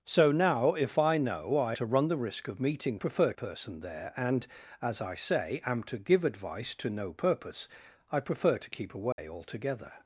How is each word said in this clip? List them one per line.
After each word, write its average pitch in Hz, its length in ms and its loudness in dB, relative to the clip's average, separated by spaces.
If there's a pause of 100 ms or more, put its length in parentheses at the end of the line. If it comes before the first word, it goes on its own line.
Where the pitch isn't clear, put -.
So 151 260 8
now, 151 420 4
if 143 240 0
I 156 220 4
know 107 380 0
I 117 180 2
to 120 120 -2
run 135 220 4
the 165 100 0
risk 117 300 -4
of 101 140 -8
meeting 135 380 -2
prefer 143 400 2
person 90 460 -8
there 85 340 -8
and, 127 320 0 (340)
as 117 200 -4
I 90 140 -4
say, 98 500 -2
am 120 200 -2
to - 120 -6
give 175 260 4
advice 101 540 -4
to 120 140 -4
no 101 220 -4
purpose, - 540 -2 (460)
I 147 80 2
prefer 147 380 2
to - 120 -12
keep - 220 -8
away 101 340 -4
altogether.' 101 680 -8 (140)